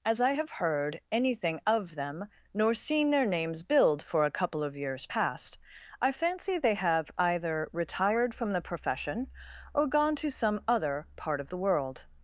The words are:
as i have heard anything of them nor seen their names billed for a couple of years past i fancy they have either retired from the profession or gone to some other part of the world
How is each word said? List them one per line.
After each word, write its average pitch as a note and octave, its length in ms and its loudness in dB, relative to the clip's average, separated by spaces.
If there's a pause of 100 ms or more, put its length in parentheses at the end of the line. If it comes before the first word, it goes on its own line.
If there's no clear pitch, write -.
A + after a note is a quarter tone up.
as A3 160 2
i B3 120 4
have D4+ 180 0
heard D3+ 520 -2 (100)
anything A#3 560 2
of G3+ 300 2
them D3 320 -6 (240)
nor A3 200 2
seen D4+ 380 2
their C#4 140 4
names E3 380 -2
billed F3+ 380 4
for D#3 220 2
a D3 80 2
couple D#3+ 320 -2
of C#3+ 140 -4
years C3+ 300 -6
past D3 520 -2 (460)
i C4 100 2
fancy F4+ 460 -2
they A3+ 160 2
have E3 420 0
either E3+ 560 0
retired G#3 600 0
from G#3 180 -2
the F3+ 80 0
profession D#3+ 680 -4 (440)
or D4 140 2
gone D4+ 300 2
to D#4 140 -4
some G#3 380 -2
other D3+ 380 0 (100)
part D3 240 -4
of C#3 100 -10
the F#3 80 -6
world D#3 500 -2 (160)